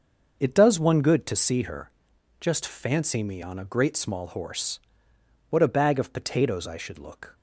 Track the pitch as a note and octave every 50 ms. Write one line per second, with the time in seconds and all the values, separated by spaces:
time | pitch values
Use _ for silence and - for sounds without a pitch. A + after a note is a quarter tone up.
0 | _ _ _ _ _ _ _ _ C3+ C3 - G3 G#3 B3 G#3 E3 D#3 E3 D#3+ D#3
1 | C3+ D3+ E3 - - - A2 - - - B2+ B2 A2+ - D#2 C#2+ C2+ _ _ _
2 | _ _ _ _ _ _ _ _ - E3+ D#3 - - - - - - A2+ C3+ E3
3 | D3+ - - A#2 G#2+ G2+ F#2+ F2+ D#2+ F2+ F#2 F#2+ F#2 F#2+ - A#2 C3+ D3+ - -
4 | - - G2+ F2+ F2 F2 - G2+ E2 - - - - - - - _ _ _ _
5 | _ _ _ _ _ _ _ _ _ _ - D#3+ E3 B2 - C#3 D3 D3 D3 C3+
6 | A#2+ - _ G2+ - - - B2+ C3+ B2 G2+ F2 E2 F2 E2 E2+ - - F2+ D#2
7 | D2 D2 - _ - - - _